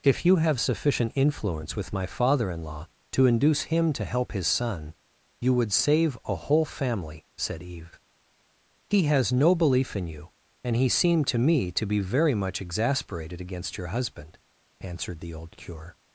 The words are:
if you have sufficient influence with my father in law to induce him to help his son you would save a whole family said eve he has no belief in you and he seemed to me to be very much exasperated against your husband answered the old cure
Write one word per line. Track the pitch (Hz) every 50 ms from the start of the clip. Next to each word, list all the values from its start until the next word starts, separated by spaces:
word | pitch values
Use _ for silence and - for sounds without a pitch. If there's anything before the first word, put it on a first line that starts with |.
| -
if | 143 127 - -
you | 170 190
have | 165 156 165 147
sufficient | 123 - - 113 - - 143 131 - 120 113 -
influence | 139 135 147 143 - - 98 82 78 78 - -
with | 104 98 -
my | - 98 92
father | - - - 123 131 147 135 113 92
in | 85 82
law | 82 76 73 76 82 _ _ _ _ _ -
to | - 131
induce | 123 117 113 135 151 151 - - - 160
him | 165 165 165 143
to | - 104
help | 82 - 127 127 -
his | - 101 85
son | - - - 120 117 101 82 76 76 - _ _ _ _ _ _ _ _ _
you | 120 127 127
would | 123 120 107
save | - - - 143 151 160 165 156 120 - _
a | - 101
whole | 82 - - 143 160 156
family | - - - 139 127 117 101 85 78 78 80 _ _ _ -
said | - - 92 80
eve | 90 90 87 85 82 85 - - _ _ _ _ _ _ _ _ _ _ _ _ _ _ _ _ _ _
he | 208 202 165
has | 147 151 135 123 -
no | 123 123 139 170 185
belief | 160 165 143 131 127 135 - -
in | 101 90
you | 82 76 - 80 - _ _ _ _ _ _
and | - 123 117
he | 120 131 123
seemed | - - - 175 170 165 143 -
to | - 117
me | 120 151 170 135 98 90
to | - - 110
be | 98 104 104
very | 95 92 107 139 165 156 123
much | 104 98 92 90 -
exasperated | 98 87 85 107 110 131 139 - - - 90 85 80 82 90 85
against | 92 90 92 90 82 - - -
your | 90
husband | 82 90 123 127 - - - 78 78 - _ _ _ _ _ _ _ _ _
answered | - 92 87 85 - - 87 80
the | 87 85
old | 80 80 85 82
cure | - - - - 85 78 80 85 - _ _ _